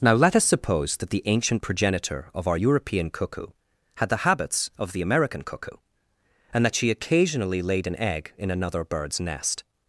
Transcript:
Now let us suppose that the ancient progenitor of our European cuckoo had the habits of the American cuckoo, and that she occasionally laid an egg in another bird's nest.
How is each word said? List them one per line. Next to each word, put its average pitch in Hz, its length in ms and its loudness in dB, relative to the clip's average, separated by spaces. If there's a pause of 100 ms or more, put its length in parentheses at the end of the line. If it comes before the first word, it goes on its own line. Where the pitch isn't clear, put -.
Now 117 120 8
let 165 200 4
us 220 80 6
suppose - 540 0
that - 140 -6
the 104 160 0
ancient 110 360 0
progenitor 92 720 -2
of 90 140 -4
our 87 100 2
European 95 540 0
cuckoo - 380 -6 (480)
had 110 160 0
the 117 180 0
habits 135 480 -2
of 90 160 -6
the 95 80 -4
American 123 400 0
cuckoo, - 360 -12 (760)
and 117 100 4
that 117 120 2
she 117 160 2
occasionally 120 720 0
laid 95 240 0
an 87 100 -4
egg 87 400 -4
in 95 140 -4
another 90 320 -2
bird's 76 380 -4
nest. 82 420 -4 (260)